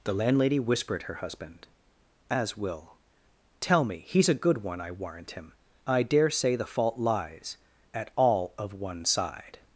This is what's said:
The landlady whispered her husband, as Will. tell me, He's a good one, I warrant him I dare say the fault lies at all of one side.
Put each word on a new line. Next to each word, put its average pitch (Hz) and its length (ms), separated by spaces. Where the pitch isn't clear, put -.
The 104 100
landlady 135 460
whispered 117 440
her 85 120
husband, - 520
as 123 260
Will. 90 420
tell 165 240
me, 90 240
He's 185 220
a 156 40
good 131 300
one, 87 160
I 85 120
warrant 85 400
him 80 220
I 127 160
dare 147 260
say 123 280
the 113 100
fault 117 320
lies 95 580
at 110 220
all 107 420
of 104 140
one 92 320
side. - 540